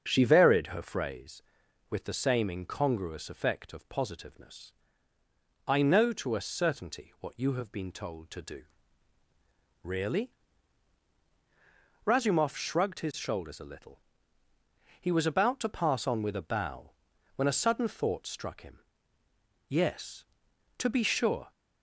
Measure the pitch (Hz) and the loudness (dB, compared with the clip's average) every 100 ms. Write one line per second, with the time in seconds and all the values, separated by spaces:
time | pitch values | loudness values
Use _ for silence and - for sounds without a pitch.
0 | - - 117 160 170 95 76 95 - 95 | 0 2 8 8 10 6 2 -8 -6 -4
1 | 73 65 67 - _ _ _ _ _ 101 | -4 -6 -14 -20 _ _ _ _ _ -6
2 | - - 139 123 104 90 85 - 143 113 | -4 -2 0 2 0 -4 -8 0 0 2
3 | 87 80 - 90 131 95 - - _ - | -2 -8 -10 -2 -2 -2 -10 -16 _ -6
4 | 120 85 76 - - - - _ _ _ | -4 -6 -14 -18 -20 -20 -20 _ _ _
5 | _ _ _ _ _ _ - 139 143 185 | _ _ _ _ _ _ 0 2 6 6
6 | 240 226 127 107 - - 170 139 85 - | 4 0 -2 -2 -4 -2 -2 -2 -10 -12
7 | - _ - - 135 127 117 104 92 - | -16 _ -12 -4 -2 -2 -6 -6 -8 -8
8 | 92 80 80 - 82 71 - _ _ _ | -10 -10 -12 -12 -10 -12 -14 _ _ _
9 | _ _ _ _ _ _ _ _ 85 92 | _ _ _ _ _ _ _ _ -4 -2
10 | 101 165 254 _ _ _ _ _ _ _ | 0 -2 -4 _ _ _ _ _ _ _
11 | _ _ _ _ _ _ _ _ _ _ | _ _ _ _ _ _ _ _ _ _
12 | - 247 226 170 147 - - 170 196 - | 2 2 4 4 2 0 -2 0 0 -2
13 | 160 - - 107 80 - 73 71 - 69 | -6 -6 -4 -2 -4 -12 -14 -14 -16 -20
14 | _ _ _ _ _ _ _ _ _ - | _ _ _ _ _ _ _ _ _ -6
15 | 175 165 156 151 220 269 220 - 165 131 | 0 2 2 2 2 0 -6 0 0 2
16 | - 113 104 95 82 110 85 65 - _ | 0 0 0 -4 -2 -2 -2 -8 -16 _
17 | _ _ _ - 139 - 233 226 233 - | _ _ _ 0 0 2 0 0 -2 -2
18 | 123 82 - - 87 78 73 69 _ _ | -2 -2 -8 -8 -10 -10 -18 -20 _ _
19 | _ _ _ _ _ _ _ 143 175 - | _ _ _ _ _ _ _ 0 0 -2
20 | - - _ _ _ _ _ - 247 240 | -16 -16 _ _ _ _ _ -4 0 0
21 | 214 - 226 87 - _ _ _ | 0 2 2 0 -6 _ _ _